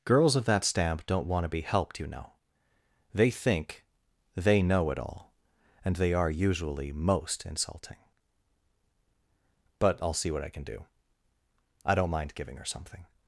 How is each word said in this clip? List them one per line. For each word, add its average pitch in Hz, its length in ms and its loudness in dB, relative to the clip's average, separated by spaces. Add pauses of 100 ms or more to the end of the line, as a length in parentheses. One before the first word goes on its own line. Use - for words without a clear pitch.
Girls 139 320 6
of 127 100 0
that 101 180 4
stamp 82 420 0
don't 90 220 0
want 87 160 0
to 85 60 -2
be 82 120 -2
helped, - 380 -2
you 76 80 -6
know. - 240 -12 (800)
They 117 160 4
think - 560 -2 (500)
they 101 260 4
know 90 280 4
it 67 80 -2
all, - 360 -10 (520)
and 92 100 2
they 87 180 2
are 87 160 2
usually 78 640 -2
most 82 540 0
insulting. - 520 -8 (1800)
But 95 220 2
I'll 82 140 -2
see - 180 -4
what 73 120 -4
I 73 60 -10
can 73 140 -12
do. 55 220 -12 (1000)
I 95 100 2
don't 92 160 2
mind 78 240 -4
giving 69 220 -10
her - 80 -16
something. - 400 -12 (220)